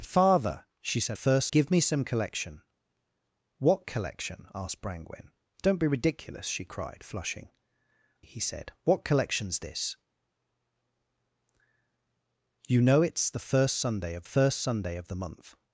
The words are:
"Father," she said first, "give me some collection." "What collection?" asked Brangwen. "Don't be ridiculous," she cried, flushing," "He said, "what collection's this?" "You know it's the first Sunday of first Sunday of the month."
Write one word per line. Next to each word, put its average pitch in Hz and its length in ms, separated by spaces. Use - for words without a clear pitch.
"Father," 170 600
she - 180
said 110 180
first, 135 380
"give 151 180
me 180 120
some 143 240
collection." 92 580
"What 165 280
collection?" - 680
asked 98 260
Brangwen. 85 500
"Don't 190 180
be 160 80
ridiculous," - 600
she - 180
cried, - 380
flushing," - 460
"He - 200
said, - 320
"what 175 200
collection's 107 540
this?" - 380
"You 123 160
know 135 200
it's - 280
the - 100
first 135 380
Sunday 95 360
of 85 120
first 135 380
Sunday 95 360
of 87 120
the 92 80
month." 90 400